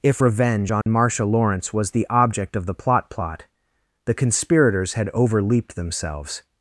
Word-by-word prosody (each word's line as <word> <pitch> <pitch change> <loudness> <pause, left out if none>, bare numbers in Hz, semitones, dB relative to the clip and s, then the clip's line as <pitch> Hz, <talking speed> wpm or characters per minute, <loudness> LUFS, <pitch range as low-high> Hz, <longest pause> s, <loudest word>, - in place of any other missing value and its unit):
If 140 -1 +3
revenge 115 -4 +2
on 110 0 -1
Marcia 115 0 +2
Lawrence 105 -3 0
was 105 -3 -1
the 115 0 -1
object 115 -5 +1
of 100 -5 -4
the - - -5
plot - - 0
plot, - - -8 0.6
the 115 - 0
conspirators 115 - +2
had 110 -3 -3
overleaped 115 -1 +1
themselves. 80 -4 -7
110 Hz, 155 wpm, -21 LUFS, 100-120 Hz, 0.6 s, If